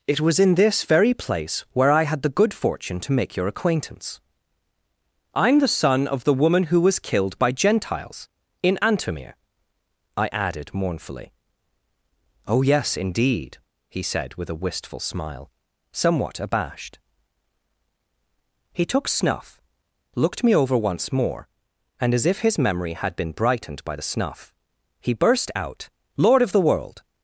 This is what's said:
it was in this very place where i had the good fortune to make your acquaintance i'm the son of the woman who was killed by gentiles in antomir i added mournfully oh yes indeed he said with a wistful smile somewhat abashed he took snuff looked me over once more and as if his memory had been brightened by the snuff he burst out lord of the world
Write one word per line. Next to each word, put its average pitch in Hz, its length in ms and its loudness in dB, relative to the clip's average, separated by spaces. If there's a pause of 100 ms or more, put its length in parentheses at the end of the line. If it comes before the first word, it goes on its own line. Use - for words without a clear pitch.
it 147 140 0
was 156 180 2
in 190 160 6
this 208 280 2
very 202 300 4
place - 500 -4 (100)
where 131 180 4
i 156 120 4
had 147 200 -4
the 143 100 -2
good 208 200 2
fortune 90 480 -4
to - 100 -4
make 120 240 0
your 92 120 -2
acquaintance - 720 -4 (1160)
i'm 247 240 4
the 277 80 4
son 135 400 2
of 131 160 -4
the 147 100 4
woman 165 300 4
who 170 180 2
was 185 180 2
killed 98 380 -2
by 127 140 2
gentiles - 760 -2 (360)
in 185 180 2
antomir 85 520 -2 (840)
i 107 140 0
added 90 420 -4
mournfully 85 600 -6 (1120)
oh 123 160 2
yes 139 340 2
indeed 95 600 -2 (300)
he 92 120 -6
said 73 360 -4
with 90 120 -8
a 82 100 -6
wistful 85 400 -6
smile 76 520 -8 (400)
somewhat 147 480 -2
abashed 98 580 -6 (1800)
he 175 120 0
took 277 220 -2
snuff - 540 -2 (540)
looked 139 280 0
me 233 120 6
over 131 200 2
once 101 380 -2
more 95 340 -2 (520)
and 120 160 2
as 117 100 0
if 190 140 2
his 220 180 0
memory 90 360 0
had 92 220 -6
been 82 180 -4
brightened 113 520 -2
by 76 100 -6
the 73 140 -8
snuff - 460 -6 (480)
he 123 100 -2
burst 220 440 2
out 78 340 -8 (260)
lord 240 260 4
of 208 120 0
the 190 120 4
world 78 380 0 (200)